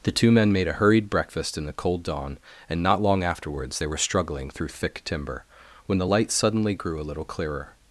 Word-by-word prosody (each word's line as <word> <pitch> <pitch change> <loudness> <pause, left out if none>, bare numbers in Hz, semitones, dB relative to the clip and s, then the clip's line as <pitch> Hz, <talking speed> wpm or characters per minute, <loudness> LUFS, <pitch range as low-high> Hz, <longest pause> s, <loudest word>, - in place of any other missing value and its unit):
The - - +1
two 115 -1 +5
men 110 -3 +7
made 95 -2 +2
a - - -1
hurried 105 0 +5
breakfast - - -2
in 80 - -5
the 75 - -9
cold 90 -1 -2
dawn 70 -3 -6 0.3
and 80 +2 -3
not 95 +3 +3
long 100 -3 +3
afterwards 75 -6 -4
they - - -2
were 75 +1 -5
struggling 70 -3 -1
through - - -7
thick - - -6
timber, 70 -2 -6 0.4
when 100 - +1
the 90 - -1
light 100 +4 +2
suddenly 110 -2 +2
grew 85 -4 -6
a - - -6
little 75 +1 -8
clearer. 75 -3 -7
85 Hz, 220 wpm, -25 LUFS, 75-100 Hz, 0.4 s, men